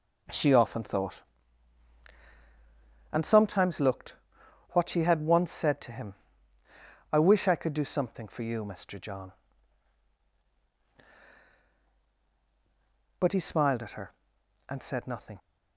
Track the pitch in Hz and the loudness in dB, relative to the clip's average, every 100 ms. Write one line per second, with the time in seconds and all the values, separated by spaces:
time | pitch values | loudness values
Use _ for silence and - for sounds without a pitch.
0 | _ _ - - 147 131 110 113 107 101 | _ _ -4 0 4 4 4 -2 -4 -4
1 | 95 - _ _ _ _ _ _ _ _ | -4 -10 _ _ _ _ _ _ _ _
2 | - - - - - - - _ _ _ | -20 -20 -20 -20 -20 -20 -20 _ _ _
3 | _ 156 156 214 214 - 185 - 135 - | _ -2 4 4 4 0 0 2 0 0
4 | - - _ _ - _ _ 175 165 175 | -12 -20 _ _ -20 _ _ 0 0 0
5 | 165 160 151 170 180 - 160 143 - 113 | 2 0 4 2 2 0 0 -2 -8 -10
6 | 107 - _ _ _ _ _ - - - | -12 -12 _ _ _ _ _ -20 -20 -20
7 | _ 151 165 208 - 170 160 147 143 - | _ 2 6 4 4 0 0 -2 -2 -2
8 | 123 - 107 - 113 113 104 95 - 98 | -4 -8 -14 -8 -6 -4 -6 -10 -10 -10
9 | 107 98 92 _ _ _ _ _ _ _ | -10 -10 -12 _ _ _ _ _ _ _
10 | _ _ _ _ _ _ _ _ _ - | _ _ _ _ _ _ _ _ _ -20
11 | - - - - _ _ _ _ _ _ | -20 -20 -20 -20 _ _ _ _ _ _
12 | _ _ _ _ _ _ _ _ _ _ | _ _ _ _ _ _ _ _ _ _
13 | _ _ 180 190 - 165 147 123 113 - | _ _ 0 2 0 2 0 0 -6 -12
14 | 95 _ _ _ _ _ - 139 - 127 | -14 _ _ _ _ _ -12 -6 -4 -4
15 | 127 120 - 101 _ _ _ | -6 -10 -10 -16 _ _ _